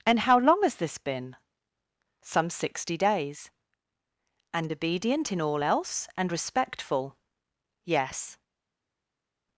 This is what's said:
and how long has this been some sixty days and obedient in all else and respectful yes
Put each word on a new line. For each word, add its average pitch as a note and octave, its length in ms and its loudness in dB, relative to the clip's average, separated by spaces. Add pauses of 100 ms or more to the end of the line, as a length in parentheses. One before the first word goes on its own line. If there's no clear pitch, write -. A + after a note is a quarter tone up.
and A#3 140 4
how B3 200 6
long D#4+ 240 6
has D#4 140 0
this D#3+ 200 -4
been B2+ 380 -6 (880)
some E3 260 0
sixty - 480 -6
days D#3+ 540 -2 (1000)
and D#3+ 220 -4
obedient F#3 640 0
in F3 80 -2
all D3 240 0
else A3+ 520 0
and F#3 160 -2
respectful D3 880 -4 (680)
yes C#3+ 520 -2 (1200)